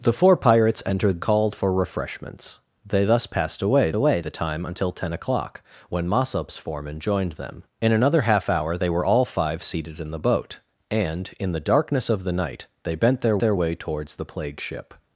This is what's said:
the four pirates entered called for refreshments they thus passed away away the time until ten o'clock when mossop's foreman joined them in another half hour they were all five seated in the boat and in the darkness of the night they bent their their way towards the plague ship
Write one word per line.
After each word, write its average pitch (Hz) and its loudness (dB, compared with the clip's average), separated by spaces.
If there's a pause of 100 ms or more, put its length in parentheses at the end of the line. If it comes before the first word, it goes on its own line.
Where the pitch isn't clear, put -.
the 120 4
four 185 6
pirates 113 4
entered 98 2
called 107 2
for 95 0
refreshments - -4 (260)
they 101 2
thus 110 4
passed - -2
away 104 4
away 113 2
the 80 -6
time 80 -4
until 90 -2
ten 85 -6
o'clock 87 -4 (280)
when 87 -2
mossop's 101 -2
foreman 76 -8
joined 95 -2
them - -12 (160)
in 113 2
another 135 4
half 104 2
hour 82 0
they 90 0
were 85 0
all 101 4
five 80 -2
seated 80 -6
in 78 -6
the 80 -6
boat 95 -2 (280)
and 92 -2
in 95 -2
the 82 -2
darkness 127 0
of 101 0
the 90 -2
night 85 -4 (160)
they 82 -4
bent 117 2
their 107 2
their 107 2
way 85 0
towards 76 -6
the 80 -8
plague 73 -8
ship - -10 (220)